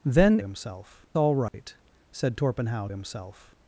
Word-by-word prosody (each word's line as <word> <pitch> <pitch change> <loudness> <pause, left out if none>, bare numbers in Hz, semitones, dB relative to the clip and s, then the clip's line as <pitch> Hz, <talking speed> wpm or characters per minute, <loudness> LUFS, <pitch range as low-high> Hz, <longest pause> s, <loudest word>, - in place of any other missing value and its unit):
"Then 190 - +7
himself 95 - -11
all 150 -2 +4
right," 120 -6 -4 0.4
said 125 -4 -2
Torpenhow 120 -6 -2
himself. 100 0 -12
115 Hz, 115 wpm, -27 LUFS, 100-140 Hz, 0.4 s, Then